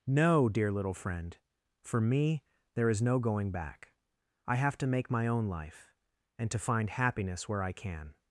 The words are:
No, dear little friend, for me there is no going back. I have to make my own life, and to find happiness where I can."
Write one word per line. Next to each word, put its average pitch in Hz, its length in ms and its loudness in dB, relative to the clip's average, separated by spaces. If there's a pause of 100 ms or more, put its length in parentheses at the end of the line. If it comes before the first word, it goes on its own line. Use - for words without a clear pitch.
No, 147 420 4
dear 104 220 2
little 98 240 -2
friend, 85 420 -6 (460)
for - 180 0
me 143 400 2 (320)
there 117 160 2
is 107 120 2
no 123 180 4
going 104 320 0
back. 82 420 -10 (540)
I 123 80 0
have 139 240 0
to 139 80 -2
make 127 240 0
my 117 160 0
own 117 200 0
life, 80 460 -8 (460)
and 113 100 -2
to - 80 -4
find 110 320 0
happiness 104 580 -2
where 104 140 -4
I 92 100 -4
can." 78 440 -10 (160)